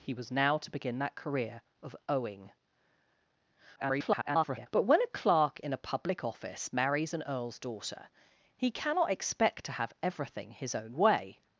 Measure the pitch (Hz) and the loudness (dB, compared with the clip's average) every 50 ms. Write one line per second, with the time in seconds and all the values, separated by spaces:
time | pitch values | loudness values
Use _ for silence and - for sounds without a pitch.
0 | - - 127 117 117 - 123 135 139 143 151 151 - - - 143 - 127 120 127 | -4 -6 -6 -6 -6 -2 2 4 4 4 4 2 -2 -6 -8 -4 -4 -4 -2 -2
1 | 139 - _ - - 156 139 135 117 110 110 117 _ _ _ _ - 143 - - | -4 -4 _ -6 -4 -2 0 0 0 -2 -6 -12 _ _ _ _ -14 -14 -14 -10
2 | _ - 147 135 123 110 101 98 95 95 _ _ _ _ _ _ _ _ _ _ | _ 0 0 0 0 -2 -6 -8 -14 -18 _ _ _ _ _ _ _ _ _ _
3 | _ _ _ _ _ _ _ _ _ _ _ _ - - - _ - 135 131 139 | _ _ _ _ _ _ _ _ _ _ _ _ -20 -20 -10 _ -2 0 0 0
4 | - - 220 - - - 143 160 156 - 131 - - - - 110 185 208 285 392 | 2 2 0 0 2 2 2 2 2 2 -2 -6 -6 0 2 2 6 6 6 6
5 | - - - - - 208 175 160 151 143 _ - - 147 135 - - - - 127 | 4 0 -4 0 4 4 6 6 6 4 _ -6 -4 -4 -4 -4 -4 -4 -6 -4
6 | _ 170 185 - - 117 107 - - 92 90 - - - - 123 127 135 143 151 | _ -2 -4 -2 -4 -6 -6 -6 -12 -12 -10 -10 -10 -4 0 2 2 2 2 2
7 | 160 156 - 160 - 147 139 127 120 120 117 - - 127 113 101 - - - - | 0 0 -2 -4 -2 -2 -2 -2 -2 -4 -6 -6 -6 -6 -6 -6 -8 -8 -10 -10
8 | - - _ _ _ _ _ _ _ _ _ _ 254 254 - - - 302 311 359 | -14 -20 _ _ _ _ _ _ _ _ _ _ -2 -2 -2 -2 -2 0 2 2
9 | 330 - 196 - - - - - 226 - - - - - 127 - 117 - - _ | 2 2 2 -2 -2 -8 2 2 2 2 2 0 -10 -8 -4 -4 -4 -4 -4 _
10 | - 180 - - 135 - _ - 104 104 104 - 139 123 - 113 110 110 120 143 | -4 -2 -2 -2 -6 -6 _ -10 -12 -10 -10 -8 -6 -4 -4 -6 -6 -6 0 4
11 | 190 220 190 107 95 95 101 _ _ _ _ | 4 4 4 4 0 -8 -16 _ _ _ _